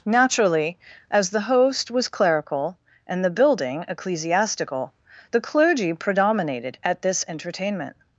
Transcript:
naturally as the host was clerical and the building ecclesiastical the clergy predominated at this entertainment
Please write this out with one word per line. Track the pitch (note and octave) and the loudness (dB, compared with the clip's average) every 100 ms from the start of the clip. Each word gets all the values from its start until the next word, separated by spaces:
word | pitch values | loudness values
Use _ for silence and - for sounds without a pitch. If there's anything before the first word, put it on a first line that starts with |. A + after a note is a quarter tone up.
naturally | G#3 A#3+ C4 - G3 D#3+ D#3 F3+ - - _ | 2 4 4 4 2 2 -2 -6 -20 -20 _
as | G#3 F#3 | 0 0
the | G#3 | -4
host | G#3 B3+ C4 C4 - | 0 4 4 2 -4
was | A#3+ A#3+ | -4 -4
clerical | - F#3+ D#3 - C#3+ D3+ F#3+ _ _ | 0 2 2 -2 -4 -4 -8 _ _
and | - F3+ | -8 -2
the | F#3 | -2
building | F3 C#4+ A3 B2+ C#3+ F3 | 2 2 2 -2 -6 -10
ecclesiastical | F3+ F#3+ E3+ D#3+ F3+ G#3+ - D#3+ C3 B2+ _ _ - _ | -10 -6 -6 0 0 0 -4 -6 -6 -8 _ _ -20 _
the | A#3 | -4
clergy | - D4+ D#4+ D4 F3 | 0 2 4 2 0
predominated | E3 - G3 G3+ A3 D#3 B2+ B2+ - | -2 0 2 2 2 -2 -4 -8 -6
at | F3+ F3+ | -4 -2
this | F#3 F#3 - | -2 -2 -6
entertainment | D#3+ F3 F3 G3 G3 C3 - _ | -8 -10 -6 -6 -4 -8 -14 _